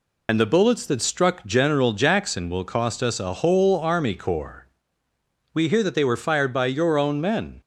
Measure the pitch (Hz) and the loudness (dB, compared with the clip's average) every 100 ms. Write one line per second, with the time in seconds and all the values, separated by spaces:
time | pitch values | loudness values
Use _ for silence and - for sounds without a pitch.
0 | _ _ - 110 110 165 220 240 - 131 | _ _ -2 2 4 4 4 2 -2 -2
1 | - - 180 180 98 117 143 147 123 101 | -2 2 0 0 0 2 4 2 2 2
2 | 139 196 - 95 87 90 90 117 117 - | 2 2 0 -6 -4 -6 -4 -2 -2 -2
3 | 123 - 92 92 170 185 190 185 160 170 | -4 -2 -6 -2 2 4 2 2 0 -2
4 | 135 92 - 82 65 64 _ _ _ _ | -2 -4 -4 -4 -6 -16 _ _ _ _
5 | _ _ _ _ _ 156 160 214 190 156 | _ _ _ _ _ -2 0 2 0 0
6 | 139 120 - 151 139 127 127 135 170 147 | 0 0 0 0 0 -2 -2 0 0 0
7 | 143 147 175 220 78 64 | 0 -2 -2 -4 -6 -12